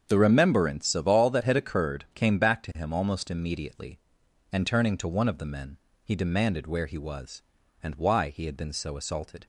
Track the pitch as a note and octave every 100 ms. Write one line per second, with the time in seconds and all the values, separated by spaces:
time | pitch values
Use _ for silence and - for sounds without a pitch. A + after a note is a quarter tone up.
0 | _ G2+ G#2 B2 F3+ A2 D#2+ D2 - E2+
1 | D#2+ G#2+ B2 B2 B2 C3 - F#2+ D#2 C#2+
2 | - - A2 G2 A2 A2+ - - A#2 E2
3 | G2+ F#2+ - E2+ E2+ D#2+ D2 - - -
4 | _ _ _ _ _ F#2+ F#2 A#2 A#2 F#2
5 | F2 F2+ A#2 D2 D2+ C#2 C#2 D2 _ _
6 | - G2 F2 F2+ A2+ D#2+ D#2 E2+ D2+ E2
7 | D2+ C#2+ C2 - _ _ _ _ E2 C#2+
8 | F2 A2 D2+ - D#2+ C#2+ D2+ D2 D#2+ C#2+
9 | - D#2+ D#2 E2+